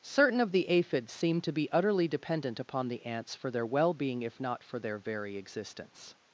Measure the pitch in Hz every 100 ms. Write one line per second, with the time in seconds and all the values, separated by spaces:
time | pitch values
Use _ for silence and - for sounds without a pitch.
0 | - - 277 240 220 190 - 175 175 139
1 | 113 - 170 170 165 151 147 160 202 196
2 | 170 147 - 160 139 110 127 135 127 120
3 | 120 113 - - 135 120 117 139 170 151
4 | 139 123 117 - 131 123 - 123 110 104
5 | 104 107 104 101 95 110 101 - 80 -
6 | - - _